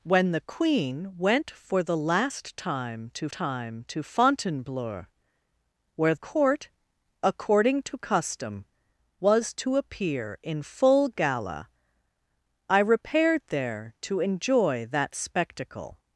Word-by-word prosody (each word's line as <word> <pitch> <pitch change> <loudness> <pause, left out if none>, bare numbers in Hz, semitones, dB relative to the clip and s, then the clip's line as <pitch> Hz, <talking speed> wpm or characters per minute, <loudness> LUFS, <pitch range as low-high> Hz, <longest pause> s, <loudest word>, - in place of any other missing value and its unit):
When 185 +1 +4
the 160 -2 -1
Queen 195 - -1
went 210 - +2
for 190 -1 -2
the 175 0 -1
last 170 - -1
time 120 -3 -6
to 155 - -5
time 120 -3 -6
to 155 - -6
Fontainebleau, 135 - 0 0.9
where 160 0 +3
court, 280 - 0 0.5
according 240 +6 +3
to 280 - -8
custom, 110 - -3 0.5
was 215 +4 +4
to 260 +1 -2
appear 145 - -3
in 155 -1 -5
full 270 - +4
gala, 120 - -2 1.0
I 195 - +7
repaired 300 +9 +4
there 115 -6 -5
to 195 - -2
enjoy 190 - +1
that 140 +4 -2
spectacle. - - -5
175 Hz, 110 wpm, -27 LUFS, -, 1.0 s, I